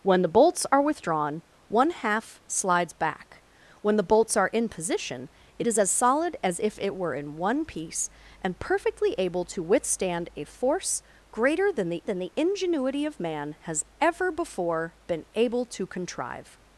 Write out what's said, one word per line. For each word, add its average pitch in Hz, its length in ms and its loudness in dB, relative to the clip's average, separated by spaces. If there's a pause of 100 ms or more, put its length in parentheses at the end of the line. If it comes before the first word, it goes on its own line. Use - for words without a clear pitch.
When 185 200 6
the 170 120 0
bolts 302 360 6
are 277 100 6
withdrawn 160 600 -2 (240)
one 254 240 4
half - 560 -4
slides 175 440 2
back; - 520 -6 (400)
when 214 140 4
the 190 120 0
bolts 220 260 4
are 190 120 4
in 226 200 0
position 160 640 -6 (300)
it 233 80 0
is 226 100 2
as 202 140 4
solid 302 520 2
as 185 160 -2
if 214 200 -2
it 196 160 -4
were 175 180 -2
in 147 240 -8
one 233 280 0
piece, - 440 -8 (320)
and 185 160 -4
perfectly 403 600 0
able 180 260 0
to - 160 -6
withstand 175 760 0
a 147 80 -8
force - 600 -2 (260)
greater 330 420 2
than 208 180 -2
the 170 140 -4
than 190 160 -4
the 180 180 -6
ingenuity 302 720 0
of 302 120 -8
man 151 420 -6
has 160 240 -6 (140)
ever 349 320 2
before 170 640 -4 (140)
been 165 260 -4
able 240 320 0
to 190 220 -6
contrive. 135 720 -10 (180)